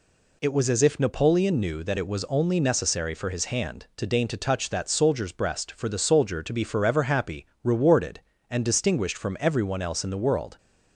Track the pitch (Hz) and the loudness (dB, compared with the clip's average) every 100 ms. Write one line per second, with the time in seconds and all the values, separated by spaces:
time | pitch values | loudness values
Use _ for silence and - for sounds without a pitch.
0 | _ _ _ _ 147 139 127 117 147 - | _ _ _ _ 0 2 2 4 4 4
1 | 131 - 147 175 196 151 95 78 90 98 | -2 4 4 4 2 2 0 -2 -4 -2
2 | 90 101 - 135 170 180 135 120 117 92 | -2 -4 -2 0 2 2 2 0 -2 -2
3 | 82 80 98 90 - 123 85 - - - | -4 -4 -6 -4 -4 -4 -4 -8 -18 -8
4 | 101 120 117 104 - 131 - 98 - - | -2 0 0 -4 -2 -2 -2 -6 -2 2
5 | 151 135 95 - 95 - - - 117 101 | 2 2 -6 -4 -4 -4 -10 -8 -6 -4
6 | - 156 107 82 80 117 107 110 104 143 | 4 4 4 -4 -4 -4 -2 2 2 2
7 | 127 139 - 73 - _ 120 117 147 160 | 0 0 -2 -10 -14 _ -2 2 4 4
8 | 76 - _ _ _ 123 117 113 202 165 | 2 -12 _ _ _ -4 0 0 0 0
9 | 90 - 101 95 160 147 98 95 87 85 | -2 -4 -6 -4 -2 -2 -2 -2 -4 -4
10 | 95 98 127 104 - - _ _ _ | -6 -2 -2 -2 -4 -16 _ _ _